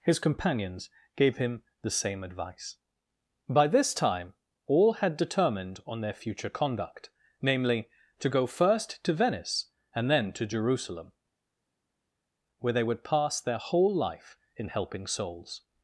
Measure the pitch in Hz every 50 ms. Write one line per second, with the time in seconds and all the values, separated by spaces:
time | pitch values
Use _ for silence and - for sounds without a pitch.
0 | _ - 165 - - 160 143 - - 185 147 110 98 90 92 92 - - _ _
1 | _ _ _ - 139 135 - - 131 120 120 113 _ _ _ _ - 110 - -
2 | - 101 98 95 95 87 90 90 85 92 90 - - - - _ _ _ _ _
3 | _ _ _ _ _ _ _ _ _ - 127 147 147 151 185 269 277 - - -
4 | 156 113 92 90 87 90 - _ _ _ _ _ _ - 135 160 202 226 - -
5 | 202 185 151 147 170 160 - 196 180 147 110 98 92 92 95 - _ - 113 113
6 | 110 107 101 - - 113 104 - - 101 - - 151 143 123 104 90 - - -
7 | - - _ _ _ _ _ _ - 135 135 127 127 123 120 113 104 _ _ _
8 | _ _ _ _ - 135 131 131 127 127 - - 175 190 220 220 - - - -
9 | - - 160 160 226 254 117 87 - - - 117 - _ _ _ _ _ _ 117
10 | 117 131 151 143 110 95 - - 120 104 110 113 110 120 131 123 - - 90 82
11 | 82 - _ _ _ _ _ _ _ _ _ _ _ _ _ _ _ _ _ _
12 | _ _ _ _ _ _ _ _ _ _ _ _ 117 120 113 120 117 113 117 -
13 | _ - 156 151 147 147 - - - 127 117 107 - - - 175 185 202 202 170
14 | 117 87 80 - - - - _ _ _ _ - 113 - - 107 92 - - 95
15 | 95 - - - 104 90 87 85 87 - - - _ _ _ _